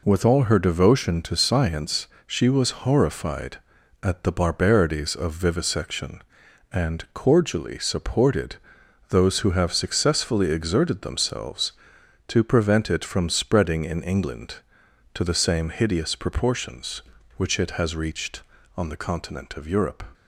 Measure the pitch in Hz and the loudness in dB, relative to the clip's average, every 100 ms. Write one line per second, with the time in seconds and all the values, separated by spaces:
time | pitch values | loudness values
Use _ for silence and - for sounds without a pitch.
0 | - 98 117 139 113 107 90 85 92 135 | 2 4 6 4 4 4 4 4 6 6
1 | - 85 - 85 - 123 113 76 76 - | 2 -2 -2 0 2 2 2 -2 -4 -6
2 | - - _ - 120 135 123 - 123 139 | -8 -20 _ 2 4 4 0 -2 2 4
3 | 80 - 85 69 64 - _ _ _ _ | 4 0 -6 -6 -10 -12 _ _ _ _
4 | 95 87 - 85 85 76 92 113 82 76 | -4 0 -2 0 0 2 4 6 4 0
5 | 73 - 87 80 87 85 - 82 76 - | -6 -4 -6 0 0 0 -4 -4 -6 -8
6 | - - _ _ - _ _ 92 82 80 | -10 -14 _ _ -20 _ _ -2 -2 -4
7 | - - 131 165 170 85 60 - - - | -8 -2 4 4 4 -6 -8 -6 -6 -4
8 | - - 135 80 64 - _ - _ _ | -4 2 2 0 -6 -14 _ -20 _ _
9 | _ 95 92 - 104 90 87 - 92 - | _ 4 4 2 0 2 0 -2 -2 0
10 | 156 151 - 107 87 80 80 104 170 95 | 0 0 -2 0 2 0 0 0 0 -2
11 | - 62 - 55 58 - - _ - - | -6 -4 -4 -4 -10 -6 -8 _ -20 -20
12 | _ _ - 117 110 123 104 107 - 85 | _ _ 0 0 4 2 4 2 2 -4
13 | - 95 85 - - 110 90 80 78 82 | -2 -2 -2 -2 2 2 2 -2 -4 -4
14 | 76 98 73 58 57 - _ _ _ _ | -2 -2 -2 -8 -14 -18 _ _ _ _
15 | _ - 87 85 - 85 80 - 113 85 | _ -4 -2 0 0 0 -2 -2 0 0
16 | - - 87 - 120 123 - 62 - - | -2 -6 -4 -2 -2 -2 -8 -12 -12 -14
17 | - - _ - 92 - 90 - 85 80 | -16 -20 _ -6 -4 -2 -2 -2 -4 -2
18 | 80 - - - _ _ _ - 82 73 | -6 -6 -10 -12 _ _ _ -8 -8 -6
19 | - 85 - 71 - - 73 98 80 - | -6 -6 -6 -12 -12 -12 -2 -2 -2 -6
20 | - - | -16 -16